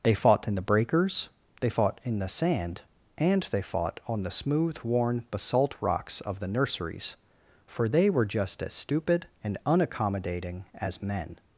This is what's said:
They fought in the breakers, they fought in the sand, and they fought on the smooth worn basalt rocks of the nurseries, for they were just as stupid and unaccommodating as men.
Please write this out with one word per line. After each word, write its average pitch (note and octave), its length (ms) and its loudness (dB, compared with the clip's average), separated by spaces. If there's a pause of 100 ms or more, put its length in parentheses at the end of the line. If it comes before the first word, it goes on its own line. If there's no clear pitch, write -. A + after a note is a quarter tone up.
They A2+ 120 6
fought G#2+ 320 4
in G#2 80 0
the F#2 80 -2
breakers, A#2 640 2 (320)
they B2 80 2
fought - 340 0
in A#2 140 -2
the F#2+ 120 -2
sand, F#2+ 520 0 (360)
and F#3+ 340 2
they G2+ 100 0
fought - 460 -2
on A2 160 -2
the F#2 80 -4
smooth D#3 520 -2
worn A#2+ 460 0
basalt B2+ 500 2
rocks F2+ 420 -2
of F#2+ 180 -6
the G2 80 -4
nurseries, F#2+ 680 -4 (520)
for A#2 200 0
they D#3+ 220 4
were C#3 160 2
just G2+ 380 -2
as - 100 -6
stupid E3+ 540 -2 (160)
and G#2 240 -2
unaccommodating F#2+ 1000 0 (140)
as G2 220 -4
men. F#2 360 -4 (200)